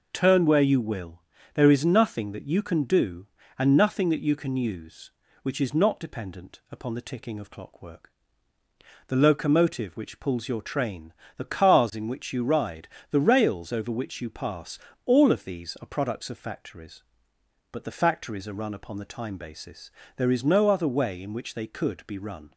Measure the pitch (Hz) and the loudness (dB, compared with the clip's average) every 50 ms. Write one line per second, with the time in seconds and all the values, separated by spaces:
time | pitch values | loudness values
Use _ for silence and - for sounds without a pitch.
0 | _ _ - - 180 185 190 185 175 151 151 147 143 139 139 131 113 107 104 95 | _ _ -6 2 4 6 6 6 6 6 6 6 6 4 4 2 2 -2 -4 -4
1 | 87 85 85 _ _ _ _ _ - _ _ 151 147 147 143 131 143 170 180 214 | -6 -10 -14 _ _ _ _ _ -20 _ _ 6 8 8 8 6 4 4 4 4
2 | 226 - - 127 104 104 101 107 82 139 156 202 202 - 180 160 135 117 185 180 | 4 2 0 -6 -6 -6 -6 -8 -6 -2 -2 -2 0 0 0 0 2 2 2 2
3 | 127 95 87 87 95 _ _ _ _ _ _ - 135 139 139 151 208 202 - - | 2 0 -4 -10 -16 _ _ _ _ _ _ 0 4 6 6 6 6 4 2 -2
4 | 190 170 160 - 156 147 147 143 - 131 131 131 123 113 95 85 80 80 - - | 0 0 0 0 0 -2 -2 -2 -4 -4 -4 -2 -2 -2 -4 -6 -12 -16 -20 -20
5 | - - _ _ _ _ _ _ _ 135 131 - 143 117 - 156 185 220 - _ | -20 -20 _ _ _ _ _ _ _ -6 -2 -2 -4 0 2 2 2 2 0 _
6 | - 143 - 123 107 95 87 92 82 - - _ _ _ - _ - 123 113 120 | -10 -10 -10 -10 -10 -10 -12 -14 -16 -18 -20 _ _ _ -18 _ -8 -8 -8 -8
7 | - - 135 117 - 123 110 104 104 - - - 95 - _ _ 123 123 82 - | -8 -10 -12 -12 -10 -10 -10 -10 -10 -14 -14 -16 -16 -16 _ _ -16 -16 -16 -18
8 | - _ _ _ _ _ _ _ _ _ _ _ _ _ _ _ _ - - _ | -20 _ _ _ _ _ _ _ _ _ _ _ _ _ _ _ _ -20 -20 _
9 | _ _ 131 131 143 151 147 147 - 143 147 165 170 165 - - 110 92 - 110 | _ _ 2 4 6 4 4 4 2 2 4 4 4 2 0 -6 -8 -8 -8 -10
10 | 110 - - _ - 143 127 120 107 - 123 110 - - - 147 127 110 95 82 | -12 -12 -12 _ -4 -4 -2 -2 -4 -4 -6 -6 -6 -6 -4 -4 -4 -4 -6 -10
11 | 78 80 _ _ - - _ - 160 _ - - 196 190 180 143 120 107 104 113 | -14 -18 _ _ -20 -20 _ -12 -10 _ 0 4 6 6 8 6 6 2 -2 -6
12 | 107 110 131 143 - - - 127 120 123 156 151 120 95 82 80 - _ - - | -6 -6 -6 -8 -8 -6 -4 -4 0 0 0 0 0 -4 -8 -12 -16 _ -20 -20
13 | - _ - 143 143 190 247 269 233 143 101 87 85 - 123 113 104 120 110 117 | -12 _ 0 2 4 4 4 4 4 2 0 -4 -6 -6 -6 -4 -4 -4 -4 -4
14 | 135 135 - - 123 113 _ - 139 113 95 85 82 - - - - - _ _ | -6 -6 -8 -10 -10 -10 _ -6 -6 -6 -6 -8 -12 -14 -16 -18 -20 -20 _ _
15 | _ - 247 285 302 240 139 - - 95 90 85 85 - - - - _ - - | _ 4 6 6 6 6 4 0 -2 -10 -10 -10 -10 -12 -14 -14 -16 _ -4 -4
16 | 139 123 110 - - - 120 _ - 117 98 - _ - - 87 80 82 - - | -2 -2 -4 -8 -10 -14 -14 _ -10 -10 -10 -10 _ -20 -18 -18 -18 -18 -20 -20
17 | _ _ _ _ _ _ _ _ _ _ _ _ _ _ - 117 - 139 - - | _ _ _ _ _ _ _ _ _ _ _ _ _ _ -12 -10 -10 -10 -4 0
18 | 175 165 160 _ - - 107 98 95 107 101 101 110 107 104 95 - - 104 101 | 0 0 0 _ -8 -8 -8 -8 -8 -8 -8 -6 -6 -6 -8 -10 -10 -10 -10 -10
19 | 101 _ - - 117 110 98 87 85 80 78 - - - - - - - _ - | -10 _ -10 -10 -8 -8 -8 -10 -10 -14 -14 -16 -16 -18 -18 -20 -20 -20 _ -20
20 | - - _ - 127 123 127 117 120 143 175 208 214 208 196 170 165 143 120 139 | -20 -20 _ -2 0 0 0 2 2 2 2 4 4 2 2 0 -2 -2 0 0
21 | 127 107 92 90 95 101 104 120 - - - 120 113 110 - - 165 131 92 - | -2 -2 -4 -8 -8 -8 -8 -8 -10 -10 -8 -8 -10 -8 -6 -4 -4 -4 -4 -6
22 | - - 101 95 98 107 95 78 76 71 _ | -10 -12 -10 -8 -8 -10 -10 -12 -14 -20 _